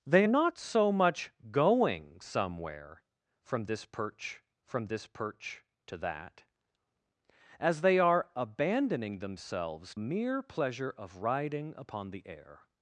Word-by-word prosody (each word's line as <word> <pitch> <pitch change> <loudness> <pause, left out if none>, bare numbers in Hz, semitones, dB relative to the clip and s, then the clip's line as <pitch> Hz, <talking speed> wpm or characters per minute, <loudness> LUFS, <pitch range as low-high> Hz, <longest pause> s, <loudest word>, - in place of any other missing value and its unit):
They 185 +8 +8
not 310 +9 +5
so 210 -8 +3
much 185 -3 +3 0.2
going 145 - +4
somewhere, 80 -5 -5 0.4
from 120 -4 -3
this 110 +1 -5
perch 105 -2 -7 0.2
from 120 -4 -4
this 110 -1 -6
perch - - -8 0.2
to - - -10
that, - - -8 1.1
as 165 0 +2
they 185 0 +7
are 175 0 +5
abandoning 125 - 0
themselves 90 -3 -7
mere 225 - -2
pleasure 130 - -3
of 100 -3 -15
riding 145 +7 -2
upon 105 -7 -9
the 100 -2 -11
air. - - -17
130 Hz, 120 wpm, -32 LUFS, -, 1.1 s, They